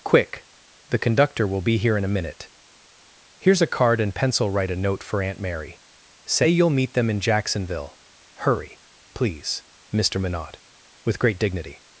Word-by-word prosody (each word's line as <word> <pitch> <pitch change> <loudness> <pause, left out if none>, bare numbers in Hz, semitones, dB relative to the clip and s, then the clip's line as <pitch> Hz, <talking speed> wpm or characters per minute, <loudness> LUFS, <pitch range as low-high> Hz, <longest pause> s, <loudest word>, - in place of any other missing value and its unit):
"Quick. - - +3 0.4
The - - +1
conductor 120 -1 +3
will 95 0 -2
be 115 +5 +2
here 110 -1 +2
in 100 - -1
a 95 - -2
minute. 95 -5 -5 0.9
Here's 190 -1 +5
a 170 - +5
card 120 -4 +3
and 100 -2 -1
pencil 130 -3 +1
write 95 -1 -1
a - - -2
note 95 +1 -2
for 100 - -3
Aunt 95 0 -4
Mary. 85 -6 -7 0.5
Say - - +4
you'll 170 +1 +5
meet 130 -3 0
them 120 -2 +2
in 105 -1 -1
Jacksonville! 95 -7 -1 0.4
Hurry, - - -2 0.3
please!" 75 -3 -3 0.3
"Mister 105 -3 +2
Minot!" 90 -4 -5 0.5
With - - -1
great 115 -6 +2
dignity. 90 -8 -4
100 Hz, 165 wpm, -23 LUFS, 95-115 Hz, 0.9 s, Here's